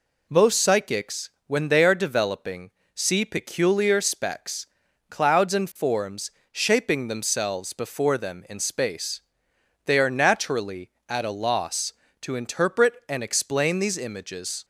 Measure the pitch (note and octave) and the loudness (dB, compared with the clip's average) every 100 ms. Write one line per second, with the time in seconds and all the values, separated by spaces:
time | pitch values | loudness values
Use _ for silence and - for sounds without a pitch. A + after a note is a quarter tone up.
0 | _ _ _ D#3 A3 - - G3+ - A2 | _ _ _ 4 6 4 2 2 2 -4
1 | - - - _ _ C#3 D3+ D3+ E3+ F#3+ | -4 -10 -12 _ _ -4 4 6 6 4
2 | F3+ A#2+ G#2 G2 G2 F2+ F#2 _ _ - | 0 2 0 -2 -8 -10 -14 _ _ -6
3 | - G3 A3 - - - F3 G3+ G#3 G3+ | -2 0 -2 -6 -8 0 2 4 2 2
4 | - - G2+ - - - - _ _ _ | 0 -4 -6 -6 -10 -10 -12 _ _ _
5 | _ - D3 E3 F#3+ G3 F#3+ - C#3+ A2 | _ 0 4 4 4 0 -4 -4 -2 -2
6 | G2+ G2+ - _ _ - - A#3 A#3+ C#3+ | -4 -10 -14 _ _ -6 2 2 2 -2
7 | A#2+ A2 G#2 B2 G#2 F#2+ F#2 - A#2 - | -2 -4 -2 -2 -2 -4 -8 -10 -10 0
8 | C#3+ C3 G2+ F2+ - G2+ - - B2 D#2+ | 0 0 -4 -10 -14 -8 -6 -2 -4 -4
9 | - - _ _ _ _ _ _ - C#3 | -10 -10 _ _ _ _ _ _ 0 2
10 | C3+ B2+ D#3 G#3+ - B2+ G2+ F#2+ F2+ _ | 2 4 2 2 -2 -4 -4 -10 -14 _
11 | _ A#2+ A2+ G2+ A2+ A2+ E2 - - _ | _ -6 -4 -4 -2 0 -2 -6 -8 _
12 | _ _ - B2+ A#2+ - F3+ F#3+ A#3+ A#3 | _ _ -8 -8 -6 0 0 4 2 2
13 | - C#3 A2 - - C#3 D3+ F3+ G#3 F3+ | -8 -6 -2 -4 -2 0 0 0 -2 -4
14 | B2 G2+ - F#2 F#2 - | -6 -8 -10 -10 -8 -10